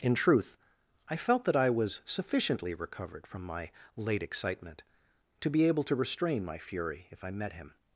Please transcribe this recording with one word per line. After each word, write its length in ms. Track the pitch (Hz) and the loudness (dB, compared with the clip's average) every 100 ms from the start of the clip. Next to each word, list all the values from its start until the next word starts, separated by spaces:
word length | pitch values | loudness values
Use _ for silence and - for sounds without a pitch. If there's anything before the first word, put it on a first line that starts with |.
In 140 | 127 | 2
truth, 420 | 120 - 131 - - _ _ _ _ - | 4 6 6 4 -12 _ _ _ _ -8
I 60 | |
felt 300 | 165 - 247 | -4 2 2
that 100 | 247 | 4
I 140 | 147 131 | 4 4
was 320 | 117 107 - | 4 0 -2
sufficiently 680 | - - - 277 - 135 87 | -4 -6 0 0 2 0 -2
recovered 540 | 82 82 - 90 80 - | -6 -8 -8 -10 -10 -12
from 160 | 95 | -10
my 260 | 90 85 85 - - | -6 -8 -8 -14 -16
late 280 | - 107 104 | -6 -2 -2
excitement 600 | 85 - 98 92 85 80 - _ _ _ _ _ | -2 -4 -4 -4 -10 -16 -20 _ _ _ _ _
to 80 | 156 | 0
be 180 | 151 160 | 4 4
able 160 | 156 | 4
to 120 | - | 0
restrain 480 | 127 127 - 170 127 | 0 0 0 0 0
my 140 | 87 80 | -2 -8
fury 500 | - 90 82 76 - | -6 -4 -4 -6 -14
if 120 | - | -12
I 60 | 92 | -8
met 240 | 98 104 | -6 -6
him. 220 | 82 73 _ _ | -8 -16 _ _